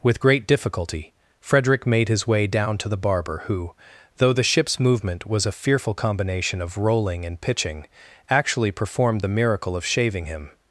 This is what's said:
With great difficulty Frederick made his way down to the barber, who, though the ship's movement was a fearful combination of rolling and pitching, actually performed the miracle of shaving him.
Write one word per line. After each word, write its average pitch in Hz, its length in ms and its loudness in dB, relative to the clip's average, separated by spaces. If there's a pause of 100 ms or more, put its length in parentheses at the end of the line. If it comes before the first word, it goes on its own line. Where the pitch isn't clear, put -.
With 120 160 4
great 135 300 4
difficulty 90 640 -2 (280)
Frederick 131 460 2
made 113 220 4
his 110 180 0
way 107 200 2
down 107 320 0
to - 100 -6
the 104 80 -2
barber, 90 500 -2
who, 90 260 -4 (440)
though 127 160 4
the 123 100 2
ship's - 360 0
movement 104 460 0
was 104 200 -2
a 104 60 0
fearful 135 420 0
combination 95 680 -2
of 87 160 -6
rolling 101 480 0
and 85 160 -8
pitching, 78 460 -4 (420)
actually 127 420 2
performed 110 500 0
the 98 100 -2
miracle 101 480 0
of 87 80 -4
shaving 98 400 -2
him. 76 260 -12 (200)